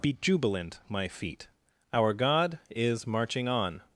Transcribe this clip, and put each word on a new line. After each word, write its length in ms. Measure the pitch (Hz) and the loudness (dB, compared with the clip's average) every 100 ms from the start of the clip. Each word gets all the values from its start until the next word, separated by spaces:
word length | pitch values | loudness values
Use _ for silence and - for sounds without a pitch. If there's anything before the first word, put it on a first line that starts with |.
be 120 | 147 | 0
jubilant, 640 | 135 - 185 123 95 85 - - | 0 2 2 2 0 -6 -12 -6
my 180 | 101 92 | -4 -4
feet! 400 | - 92 - - _ _ _ _ | -4 -8 -8 -18 _ _ _ _
Our 200 | 120 110 | 2 2
God 460 | 104 127 156 175 165 _ | 4 2 2 0 -4 _
is 360 | 113 120 117 | -2 0 0
marching 420 | 117 110 117 127 123 | -2 -2 0 -2 0
on. 340 | 123 95 82 - | 0 -2 -4 -16